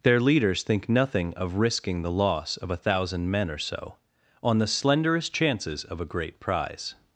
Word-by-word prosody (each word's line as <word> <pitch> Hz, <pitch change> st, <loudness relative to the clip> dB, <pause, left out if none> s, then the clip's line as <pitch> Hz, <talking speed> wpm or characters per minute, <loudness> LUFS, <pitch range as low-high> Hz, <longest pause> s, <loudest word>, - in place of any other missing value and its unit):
Their 120 Hz, -2 st, +7 dB
leaders 125 Hz, -, +4 dB
think 110 Hz, 0 st, -1 dB
nothing 115 Hz, -9 st, +2 dB
of 90 Hz, 0 st, -5 dB
risking 105 Hz, -5 st, 0 dB
the 85 Hz, +1 st, -4 dB
loss 90 Hz, -4 st, 0 dB
of 95 Hz, -, -9 dB
a 90 Hz, -, -2 dB
thousand 95 Hz, -2 st, -1 dB
men 100 Hz, -2 st, 0 dB
or 75 Hz, -, -7 dB
so, -, -, -6 dB, 0.5 s
on 115 Hz, -2 st, +2 dB
the 110 Hz, -1 st, +2 dB
slenderest 160 Hz, +7 st, +2 dB
chances 105 Hz, -, 0 dB
of -, -, -10 dB
a -, -, -4 dB
great -, -, -6 dB
prize. -, -, -4 dB
105 Hz, 185 wpm, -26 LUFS, 90-125 Hz, 0.5 s, Their